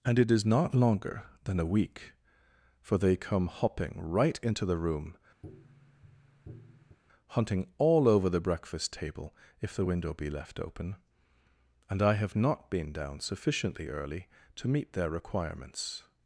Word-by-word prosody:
And 120 Hz, -1 st, +3 dB
it 120 Hz, -2 st, +6 dB
is 110 Hz, -2 st, +5 dB
not 110 Hz, +5 st, +4 dB
longer 120 Hz, -6 st, +3 dB, 0.2 s
than 95 Hz, -3 st, -1 dB
a 85 Hz, -, +1 dB
week 100 Hz, +1 st, -1 dB, 0.7 s
for -, -, +1 dB
they 95 Hz, -2 st, +5 dB
come 95 Hz, 0 st, 0 dB
hopping 90 Hz, -, -3 dB
right 105 Hz, -, +2 dB
into 110 Hz, -3 st, 0 dB
the 90 Hz, -3 st, +1 dB
room, 80 Hz, -2 st, -3 dB, 2.1 s
hunting 105 Hz, -6 st, -1 dB
all 155 Hz, -2 st, +7 dB
over 100 Hz, -4 st, +7 dB
the 90 Hz, -1 st, +2 dB
breakfast 85 Hz, -1 st, -3 dB
table -, -, -9 dB, 0.3 s
if -, -, -6 dB
the 95 Hz, -, +1 dB
window 90 Hz, -2 st, -1 dB
be 75 Hz, -2 st, -6 dB
left 75 Hz, 0 st, -9 dB
open, 95 Hz, +4 st, -8 dB, 0.9 s
and 95 Hz, +1 st, -2 dB
I 105 Hz, +1 st, +6 dB
have 105 Hz, -1 st, -2 dB
not 125 Hz, +9 st, +1 dB
been 85 Hz, -6 st, -3 dB
down 70 Hz, -2 st, -8 dB
sufficiently -, -, -2 dB
early 75 Hz, +6 st, -7 dB, 0.3 s
to 125 Hz, -, -5 dB
meet 145 Hz, +2 st, 0 dB
their 85 Hz, -4 st, -1 dB
requirements. 85 Hz, +1 st, -6 dB
95 Hz, 150 wpm, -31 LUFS, 85-110 Hz, 2.1 s, all